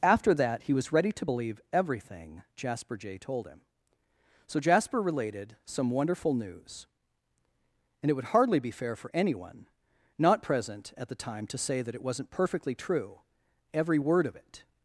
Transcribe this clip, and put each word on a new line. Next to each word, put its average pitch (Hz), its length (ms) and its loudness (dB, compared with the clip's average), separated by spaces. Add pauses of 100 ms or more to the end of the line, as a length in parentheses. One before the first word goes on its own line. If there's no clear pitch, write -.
After 196 300 6
that 120 300 2
he 147 100 0
was 131 180 0
ready 165 200 4
to - 140 -6
believe 117 380 -4 (120)
everything 98 680 -4 (120)
Jasper 120 420 -6
Jay 98 220 -12
told 123 280 -8
him. - 160 -20 (840)
So 151 140 -2
Jasper 185 420 4
related 110 640 -4
some 127 260 -2
wonderful 147 420 0
news. 95 540 -8 (1120)
And 147 80 0
it 151 60 2
would 131 180 -6
hardly 226 280 6
be 120 100 -6
fair 117 240 -6
for - 180 -14
anyone 131 540 -2 (540)
not 180 220 4
present 110 560 -4
at 123 120 -10
the 123 60 -8
time 107 300 -8
to 120 140 -8
say 131 240 -2
that 117 100 -6
it 120 80 -10
wasn't 127 300 -6
perfectly 175 420 -2
true 117 480 -4 (540)
every 160 240 2
word 156 280 4
of 107 100 -6
it. - 300 -20 (180)